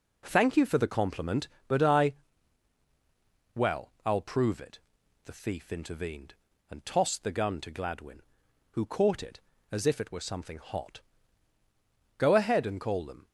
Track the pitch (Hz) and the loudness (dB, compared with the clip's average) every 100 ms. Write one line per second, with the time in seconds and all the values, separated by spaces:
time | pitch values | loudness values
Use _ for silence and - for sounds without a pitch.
0 | _ _ - 175 247 302 269 147 120 - | _ _ 0 4 6 4 4 2 2 0
1 | 101 - 82 113 - _ _ 135 151 147 | -2 -2 -2 -2 -4 _ _ 2 4 6
2 | 147 139 _ _ _ _ _ _ _ _ | 4 -2 _ _ _ _ _ _ _ _
3 | _ _ _ _ _ 117 117 73 - _ | _ _ _ _ _ 0 0 0 -8 _
4 | 110 104 - 131 123 98 69 - _ _ | -2 -2 0 0 2 0 -8 -18 _ _
5 | _ _ - - - 90 - 87 80 80 | _ _ -20 -8 -6 -6 -6 -8 -8 -8
6 | 87 73 69 - _ _ _ 73 - 180 | -8 -8 -16 -20 _ _ _ -14 -2 0
7 | 180 - 104 90 107 92 - 80 90 82 | 0 -2 -4 -2 -2 -4 -8 -6 -6 -6
8 | 73 73 _ _ _ _ _ - 104 - | -12 -18 _ _ _ _ _ -6 -4 2
9 | 202 185 60 - _ _ _ 107 120 147 | 2 2 -10 -14 _ _ _ 0 0 0
10 | 110 87 - 92 87 78 - 85 64 - | -6 -8 -6 -8 -8 -14 -8 -8 -8 -20
11 | _ _ _ _ _ _ _ _ _ _ | _ _ _ _ _ _ _ _ _ _
12 | _ - 135 208 208 226 110 95 113 98 | _ 0 4 4 4 0 0 -4 -2 -2
13 | 73 64 - | -4 -14 -20